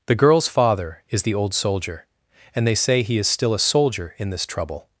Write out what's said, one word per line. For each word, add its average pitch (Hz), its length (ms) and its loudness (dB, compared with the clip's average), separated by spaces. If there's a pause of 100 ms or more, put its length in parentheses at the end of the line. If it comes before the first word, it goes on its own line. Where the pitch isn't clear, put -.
The 123 80 4
girl's 151 320 4
father 98 640 0
is 110 140 -2
the 113 100 -2
old 101 200 -2
soldier, 95 520 -4 (500)
and 117 100 0
they 113 100 2
say 127 260 2
he 113 160 -2
is 104 100 0
still 117 260 0
a 101 60 -2
soldier 120 580 0
in 101 120 -6
this 90 160 -6
trouble." 78 420 -8 (120)